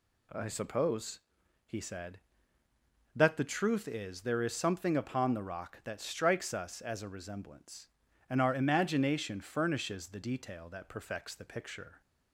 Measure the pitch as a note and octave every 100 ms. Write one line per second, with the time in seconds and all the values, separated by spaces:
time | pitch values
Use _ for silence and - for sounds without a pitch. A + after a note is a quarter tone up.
0 | _ _ _ G#2+ G#2+ - G#2+ A#2 E3 A2+
1 | - - _ _ _ _ _ A2 - F#2
2 | F2 G2 _ _ _ _ _ _ _ _
3 | _ A#2+ D#3 D#3 C3+ - G#3 A3+ - A2+
4 | G2 F2+ A2+ A#2 A#2 - E3+ F3 F#3 D3+
5 | - C3 B2+ A2+ F#2+ F2 F2 - - G#2+
6 | - - E3 F#3 - G#2+ F2 - A#2 A2
7 | G#2 F#2+ G2 G2+ F2 D2 - - - _
8 | _ _ _ C3 C3 C3+ C#3 D#3 F3+ D3+
9 | C3+ D3+ - G2 - - E3+ C3+ - G2
10 | E2+ G2 A2+ B2+ - F2 E2+ F#2+ F2+ G#2+
11 | - F2+ - - F#2+ A#2 - - E2+ -
12 | _ _ _